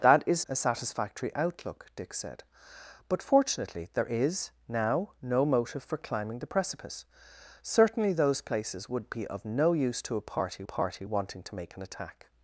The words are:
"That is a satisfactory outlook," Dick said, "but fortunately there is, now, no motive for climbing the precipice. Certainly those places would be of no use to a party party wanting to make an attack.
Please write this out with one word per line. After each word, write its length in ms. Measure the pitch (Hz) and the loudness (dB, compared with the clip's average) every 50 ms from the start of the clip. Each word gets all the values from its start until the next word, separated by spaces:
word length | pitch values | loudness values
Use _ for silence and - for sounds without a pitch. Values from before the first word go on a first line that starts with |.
"That 220 | 117 123 139 156 - | 10 10 8 8 6
is 180 | - 175 165 - | 2 0 0 0
a 80 | - 135 | -4 -6
satisfactory 800 | - - 131 117 - 123 - - - 107 107 _ - 131 - - | -2 0 0 -2 -2 -6 -6 -4 -4 -4 -4 _ -6 -6 -4 -2
outlook," 520 | 135 160 180 - - - 92 78 _ - - _ | 0 -2 -2 -2 -6 -10 -10 -10 _ -18 -16 _
Dick 160 | - 95 - - | -12 -10 -10 -10
said, 280 | - - 85 62 - - _ _ - - - - - - - - - - _ | -10 -10 -10 -12 -14 -18 _ _ -20 -20 -20 -20 -20 -20 -20 -20 -20 -4 _
"but 140 | 185 180 | -4 -4
fortunately 640 | - - 269 277 269 - - - 104 - - 87 82 - _ | 2 4 4 4 6 4 -2 -4 -4 -6 -6 -8 -8 -2 _
there 120 | 120 113 | -2 0
is, 440 | - 117 113 127 156 185 - - - _ _ _ - | 0 2 2 2 2 0 -2 -8 -10 _ _ _ -4
now, 440 | 117 117 110 110 123 160 202 - _ _ | -2 0 2 2 2 0 -2 -4 _ _
no 240 | - 123 123 127 143 | -4 0 2 2 4
motive 380 | 151 139 120 117 - - 139 | 4 4 2 2 0 -6 -8
for 140 | - - 160 | -4 -4 -6
climbing 420 | - - - - 107 104 107 113 123 | -6 -4 -4 -4 -4 -4 -4 -6 -8
the 80 | - | -10
precipice. 600 | - - 190 185 - - - - - - - - _ _ - - - - - - - - - | -2 -2 -2 -2 -2 -8 -10 -12 -12 -12 -14 -16 _ _ -20 -20 -20 -20 -20 -20 -20 -20 -16
Certainly 500 | - - - - 226 214 - 226 214 202 | -12 0 6 6 6 6 6 2 2 2
those 300 | 180 156 151 139 139 - | 4 4 4 4 4 0
places 480 | - - 123 107 107 - - 92 101 - | -2 -2 -2 -2 -2 -4 -8 -10 -8 -4
would 180 | 123 123 107 _ | -6 -6 -4 _
be 180 | - 120 104 | -6 -6 -6
of 180 | - - 101 - | -4 -6 -6 -6
no 280 | 110 110 131 151 170 | -4 0 2 2 4
use 300 | 175 156 135 123 117 - | 4 2 0 0 0 -4
to 140 | - - 117 | -4 -4 -4
a 40 | 107 | -4
party 420 | - - - 107 95 90 - - | -4 -4 -4 -4 -2 -4 -4 -10
party 420 | 98 - - - 101 92 - - 98 | -12 -8 -4 -2 -2 -2 -4 -8 -8
wanting 380 | 101 107 101 98 98 - 95 90 | -2 -2 -2 -2 -2 -10 -14 -12
to 120 | - - | -10 -10
make 200 | 95 87 - - | -10 -10 -10 -10
an 60 | 98 | -12
attack. 460 | 95 - - - 95 82 - _ - _ _ _ | -12 -12 -10 -12 -12 -12 -12 _ -20 _ _ _